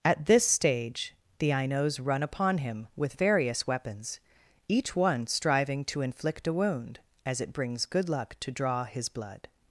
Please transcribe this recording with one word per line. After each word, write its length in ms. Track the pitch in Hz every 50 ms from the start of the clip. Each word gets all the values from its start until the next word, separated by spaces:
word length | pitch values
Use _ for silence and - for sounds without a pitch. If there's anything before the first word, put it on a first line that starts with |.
| _
At 220 | 151 - - 151
this 220 | - 220 240 -
stage 640 | - - - - 151 127 120 117 117 123 - - - - _ _ _ _ _
the 120 | 156 147
Ainos 480 | 139 135 135 135 139 139 143 151 139 -
run 240 | 127 139 139 139 151
upon 360 | 147 - - 196 190 190 165
him 280 | 135 120 110 107 113 - _
with 180 | - 147 139 -
various 540 | - 185 202 214 185 135 120 117 - -
weapons, 520 | - 127 127 - 120 101 104 110 - - - _ _ _ _ _ _ _ _ _
each 280 | - 202 254 - - -
one 320 | 175 180 190 147 120 117
striving 580 | - - - - 160 139 139 139 139 139 139 139
to 160 | - - 147
inflict 460 | 135 127 127 - - 156 156 - -
a 60 | 165 160
wound, 460 | 175 202 208 170 123 117 - - - _ _ _ _ _
as 160 | 131 131 123
it 120 | 123 - 127
brings 320 | 143 131 120 120 117 -
good 240 | _ - 185 190 165
luck 260 | 156 135 113 - - _
to 120 | - 135
draw 320 | 123 - 139 131 123 123 123
his 260 | 113 - 127 120 -
blood. 380 | _ 120 107 101 98 - - - _ _ _ _